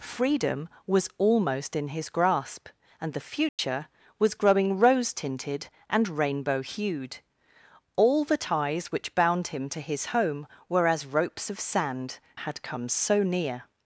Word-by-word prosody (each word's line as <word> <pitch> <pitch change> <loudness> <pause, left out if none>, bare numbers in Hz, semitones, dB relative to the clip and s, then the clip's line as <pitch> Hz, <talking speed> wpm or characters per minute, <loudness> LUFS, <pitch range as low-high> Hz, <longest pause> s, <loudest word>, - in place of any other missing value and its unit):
Freedom 250 - -1 0.2
was 190 -1 +3
almost 190 - +2
in 145 -2 -2
his 160 +2 -6
grasp, 170 -6 0 0.3
and 160 -1 -5
the 145 - -7
future 150 - -2 0.3
was 215 0 +3
growing 195 -2 +4
rose 245 0 +6
tinted 140 +1 -5 0.2
and 210 -6 +2
rainbow 140 -2 0
hued. 155 - -5 0.8
All 255 +9 +5
the 300 +1 +2
ties 155 - -2
which - - -4
bound 175 0 +3
him 140 -4 -6
to 160 +2 -6
his 145 -2 -4
home 155 -11 0 0.2
were 175 -1 +3
as 160 -3 +2
ropes 155 +8 -1
of 205 - -9
sand, 130 -13 -2 0.2
had 150 -2 -8
come 120 0 -6
so 205 +9 +3
near. 165 -10 -2
165 Hz, 145 wpm, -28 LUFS, 140-205 Hz, 0.8 s, rose